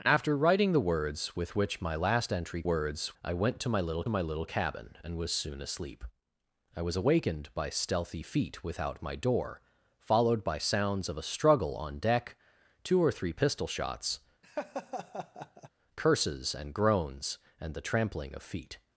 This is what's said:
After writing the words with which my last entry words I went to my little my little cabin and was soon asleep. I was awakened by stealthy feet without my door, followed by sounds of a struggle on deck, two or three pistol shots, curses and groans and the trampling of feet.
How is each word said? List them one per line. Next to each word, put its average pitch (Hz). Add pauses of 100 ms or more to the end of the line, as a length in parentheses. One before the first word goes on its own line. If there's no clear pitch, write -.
After 147
writing 185
the 156
words 76
with 85
which 101
my 82
last 107
entry 85
words 78
I 87
went 101
to -
my 104
little 82
my 101
little 80
cabin -
and 82
was 82
soon 69
asleep. 69 (720)
I 85
was 85
awakened 92
by 76
stealthy 87
feet -
without 78
my 71
door, 90 (380)
followed 113
by 78
sounds 101
of 78
a 78
struggle 110
on 73
deck, 117 (460)
two 180
or 143
three 87
pistol 139
shots, - (1700)
curses 76
and 73
groans 85 (220)
and 80
the -
trampling 85
of -
feet. - (180)